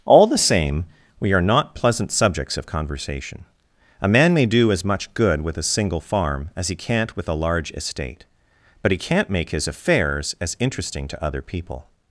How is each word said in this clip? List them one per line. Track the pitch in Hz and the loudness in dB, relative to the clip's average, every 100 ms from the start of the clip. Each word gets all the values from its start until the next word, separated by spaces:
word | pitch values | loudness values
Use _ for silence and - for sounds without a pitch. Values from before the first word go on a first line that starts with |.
"All | - 143 | 8 8
the | 220 269 | 8 4
same, | - 101 73 76 82 _ _ _ | 2 2 2 -2 -6 _ _ _
we | 98 | 2
are | 95 | 2
not | 90 127 151 | 4 2 0
pleasant | - 120 113 104 | 0 0 0 -4
subjects | - 110 78 65 - | 0 0 0 -6 -8
of | |
conversation. | - 78 76 71 - 69 - - - _ _ _ _ _ | -6 -6 -6 -8 -8 -10 -10 -16 -20 _ _ _ _ _
A | 98 | 2
man | 113 160 | 4 4
may | 170 120 | 4 4
do | 120 113 | 4 2
as | 95 | 2
much | 95 98 - | -2 -4 -6
good | - 110 76 | 0 0 2
with | 80 80 | -2 -4
a | |
single | 80 - 101 82 | -4 -2 -2 -4
farm | - 104 80 69 76 | -2 -2 -2 -4 -8
as | - 90 | -8 -8
he | |
can't | 87 - 117 113 | -8 -4 -2 -2
with | - - | -6 -6
a | |
large | 78 82 85 80 | -4 -2 -2 -4
estate; | 73 - - 65 - _ _ _ _ _ _ | -10 -10 -8 -10 -12 _ _ _ _ _ _
but | 101 | 2
he | 92 | 2
can't | - 175 - | 2 0 0
make | 92 78 | -2 -2
his | 78 78 | -4 -4
affairs | 73 - 156 73 71 73 - | -4 0 2 2 -2 -6 -6
as | 85 - | -8 -2
interesting | 127 - - 73 69 | -4 -4 -8 -8 -10
to | - | -6
other | 78 69 | -6 -6
people." | - 92 82 64 - _ _ | -8 -10 -8 -14 -14 _ _